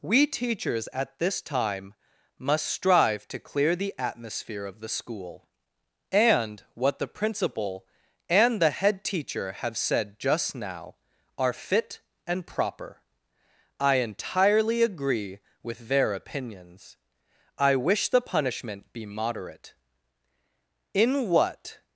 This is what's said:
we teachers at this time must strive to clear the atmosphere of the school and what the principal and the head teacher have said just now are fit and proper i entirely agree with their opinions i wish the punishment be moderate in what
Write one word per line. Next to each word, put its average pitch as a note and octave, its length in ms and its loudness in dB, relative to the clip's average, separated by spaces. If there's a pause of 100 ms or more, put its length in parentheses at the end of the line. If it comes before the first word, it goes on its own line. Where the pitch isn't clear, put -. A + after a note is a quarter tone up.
we A#3 220 4
teachers G#3 640 -4
at - 280 -6
this F#3 240 -2
time G2+ 500 -2 (460)
must C#3+ 260 0
strive C#3+ 640 2
to - 120 -10
clear D3+ 360 0
the G3 240 -4
atmosphere A2+ 680 -6
of G2 140 -10
the G#2+ 100 -10
school F#2 580 -8 (640)
and C#3+ 520 2 (100)
what C3+ 240 0
the C3+ 100 -2
principal A#2 760 -4 (420)
and G#3+ 320 4
the D#3+ 120 4
head G3 320 0
teacher A2+ 480 -4
have A2+ 260 -6
said G#2+ 400 -2
just C#3+ 380 0
now F2+ 400 -8 (420)
are B2+ 160 2
fit - 480 -2 (240)
and F3+ 220 -4
proper G2 540 -4 (760)
i C#3 160 4
entirely G#3 880 2
agree C3+ 580 0 (220)
with A#2 260 -8
their B2+ 280 2
opinions F#2+ 840 -10 (640)
i C#3 160 4
wish C#3+ 340 2
the B3 120 4
punishment B2 720 -4
be A2+ 120 -8
moderate G#2 680 -6 (1200)
in A#3+ 340 2
what B2 520 0 (140)